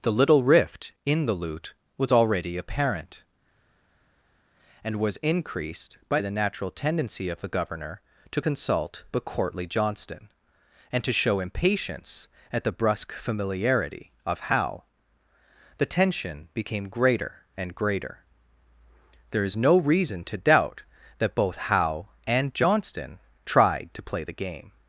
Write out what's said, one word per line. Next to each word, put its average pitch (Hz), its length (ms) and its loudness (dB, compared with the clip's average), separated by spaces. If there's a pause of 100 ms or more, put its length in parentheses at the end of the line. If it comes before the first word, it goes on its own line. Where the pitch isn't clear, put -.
The 117 80 2
little 135 320 6
rift 135 500 2 (120)
in 147 220 0
the 107 80 0
lute 82 380 -8 (260)
was 135 120 0
already 101 460 4
apparent, 110 640 -4 (1600)
and 107 160 -4
was 104 160 0
increased 151 800 -4 (120)
by 147 120 2
the 98 100 -4
natural 101 400 -2
tendency 143 580 -2
of 85 120 -6
the 95 80 -6
governor 85 520 -4 (300)
to 151 100 -2
consult 131 760 -2
the 120 100 0
courtly 90 440 -4
Johnston, 104 600 -4 (640)
and 123 140 0
to 120 80 0
show 104 260 2
impatience - 880 -2 (240)
at 117 120 -2
the 104 80 0
brusque 107 420 0
familiarity 101 1000 -2 (140)
of 87 140 -2
Howe. 85 440 -2 (920)
The - 80 2
tension 90 680 0
became 104 360 -4
greater 120 560 0 (100)
and 90 180 -6
greater. 101 440 -2 (1120)
There 101 160 0
is 98 100 -2
no 139 220 6
reason 147 460 2
to - 140 -8
doubt 92 440 2 (360)
that 113 180 0
both 98 200 2
Howe 87 520 0 (180)
and 131 280 0
Johnston 165 680 0 (260)
tried 95 480 4
to - 80 -10
play 85 220 -6
the 82 100 -8
game. 92 380 -10 (160)